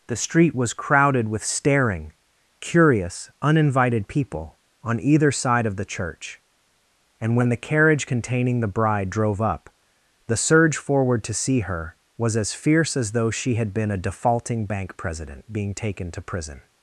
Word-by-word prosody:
The 120 - -5
street 165 - +3
was 120 -4 -2
crowded 140 -3 +3
with 110 -1 -5
staring, 110 - +1 0.5
curious, 130 - +2
uninvited 130 -7 +3
people 80 - -6 0.3
on 115 0 -2
either 150 +3 +4
side 120 -2 +1
of 100 -4 -4
the - - -6
church, - - -9 0.8
and 115 +1 -1
when 125 0 +3
the 120 - 0
carriage 155 +2 +3
containing 125 0 -1
the 115 - -1
bride 105 -1 -1
drove 105 +1 -1
up, 110 - -3 0.6
the 115 - -1
surge 160 +3 +5
forward 130 -5 0
to 110 - -5
see 130 +4 0
her 85 -3 -8 0.2
was 115 -1 -1
as 105 -3 -1
fierce 155 -1 +2
as 120 -7 -2
though 115 -1 0
she 125 +3 -2
had 110 -3 -3
been 110 -1 -2
a 100 - -3
defaulting 115 +5 -2
bank 95 -3 -7
president 80 - -10
being 100 -2 -5
taken 95 -4 -7
to 100 - -11
prison. 80 -8 -10
115 Hz, 165 wpm, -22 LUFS, 100-130 Hz, 0.8 s, surge